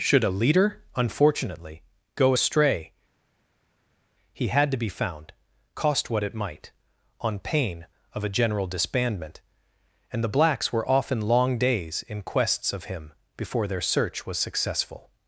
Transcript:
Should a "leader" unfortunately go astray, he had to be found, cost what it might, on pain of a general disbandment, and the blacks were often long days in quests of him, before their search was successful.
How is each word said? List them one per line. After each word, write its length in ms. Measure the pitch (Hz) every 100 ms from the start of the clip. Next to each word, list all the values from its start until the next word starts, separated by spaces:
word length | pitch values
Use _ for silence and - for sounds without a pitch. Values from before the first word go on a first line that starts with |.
Should 220 | - 135
a 80 | 107
"leader" 500 | 95 123 170 208 - - -
unfortunately 880 | 120 - 151 147 113 82 82 78 _ _ _ -
go 180 | 131
astray, 640 | 127 - 156 147 92 82 _ _ _ _ _ _ _ _ _ _ _ _ _ _
he 160 | - 113
had 240 | 131 147
to 60 | 127
be 100 | 110
found, 460 | - 101 78 78 _ _ _ _
cost 360 | - 151 143 -
what 140 | 113
it 100 | 104
might, 380 | 110 98 76 - _ _ _ _ _
on 200 | 113 104
pain 480 | - 156 117 82 - _ _
of 100 | 110
a 60 | 104
general 360 | 101 117 107 95
disbandment, 760 | 92 - 127 123 98 78 - _ _ _ _ _ _ _
and 100 | 113
the 60 | 113
blacks 420 | 131 160 135 -
were 160 | 113 117
often 320 | 135 - 117
long 380 | 107 120 131 123
days 480 | 127 113 82 - -
in 140 | 107
quests 500 | - 131 113 - -
of 140 | 95 -
him, 260 | 90 78 _ _ -
before 320 | 107 120 101
their 140 | 92
search 440 | - - 101 - -
was 120 | 92
successful. 720 | - - - 85 - - - _